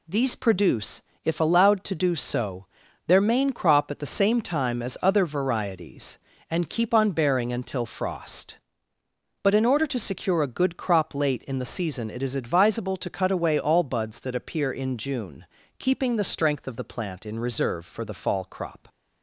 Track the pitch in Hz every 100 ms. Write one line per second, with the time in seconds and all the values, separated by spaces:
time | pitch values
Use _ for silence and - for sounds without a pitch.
0 | - 196 254 - 240 190 202 117 - -
1 | _ _ 160 - 160 175 202 202 - 160
2 | 180 165 - 135 104 92 - _ _ _
3 | - 190 208 247 277 254 180 147 - 143
4 | 143 - 202 240 - 165 123 120 123 -
5 | 190 196 170 143 135 117 101 95 78 -
6 | - - _ _ _ 170 170 - 233 226
7 | 214 160 151 131 120 123 127 135 120 -
8 | 104 73 - - - - _ _ _ _
9 | _ _ _ _ 196 208 226 285 320 247
10 | - 190 - 170 143 117 180 - - 170
11 | - 156 143 127 - 131 123 - 170 127
12 | 110 123 135 135 120 175 214 214 190 190
13 | 170 - 185 185 165 151 - 170 143 127
14 | 110 - 135 120 - - 139 - 131 123
15 | 135 131 95 71 - _ _ _ 262 262
16 | 254 233 202 - 156 147 - 120 117 -
17 | 104 90 107 113 120 117 127 87 85 -
18 | 107 101 117 98 92 - 78 - - _
19 | _ _